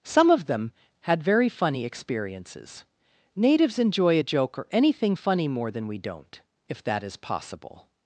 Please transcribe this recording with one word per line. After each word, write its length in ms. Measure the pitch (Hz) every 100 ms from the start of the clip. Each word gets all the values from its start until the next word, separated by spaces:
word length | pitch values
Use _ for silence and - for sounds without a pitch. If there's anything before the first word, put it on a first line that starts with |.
Some 260 | - 302 330
of 160 | 320
them 260 | 151 117 113 _ _ _
had 220 | - 170
very 260 | 156 214 247
funny 360 | - 165 135
experiences. 1000 | 120 - - 117 98 95 90 - 53 - _ _ _ _ _
Natives 440 | 185 240 302 311 226
enjoy 400 | 233 190 175 165
a 40 |
joke 360 | 139 147 131 -
or 100 | -
anything 440 | 214 302 - 214
funny 340 | 190 - 185 151
more 240 | 127 117
than 160 | 110 110
we 100 | 104
don't, 440 | 95 82 - - _ _ _
if 140 | 139
that 200 | - 104
is 140 | 101 -
possible. 720 | - 90 - 87 64 - _ _